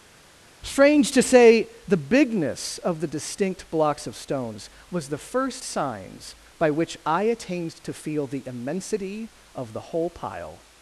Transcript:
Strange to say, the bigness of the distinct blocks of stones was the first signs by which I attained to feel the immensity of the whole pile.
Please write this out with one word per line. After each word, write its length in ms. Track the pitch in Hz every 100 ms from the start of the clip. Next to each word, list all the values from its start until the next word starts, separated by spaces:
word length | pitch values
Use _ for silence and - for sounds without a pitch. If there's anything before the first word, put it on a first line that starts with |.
| _ - - - - -
Strange 480 | - - 277 302 240
to 120 | 254
say, 460 | - 247 233 226 - - -
the 80 | 190
bigness 800 | 139 247 277 220 139 90 - -
of 220 | 202 160
the 80 | 156
distinct 600 | 147 - - 190 180 -
blocks 340 | 160 151 147 -
of 100 | 110
stones 540 | - 143 117 104 - - -
was 160 | 175 139
the 100 | 147
first 480 | - 254 262 -
signs 760 | - 208 143 104 98 104 - - - -
by 120 | 160
which 280 | 147 165 - 151
I 160 | 165
attained 500 | 220 226 - 175 165 -
to 100 | -
feel 320 | 139 156 151 139
the 180 | 139 127
immensity 840 | 123 123 180 - 214 190 208 220 - -
of 180 | - 117
the 80 | 110
whole 300 | - 165 170
pile. 540 | - 107 92 80 80 _ _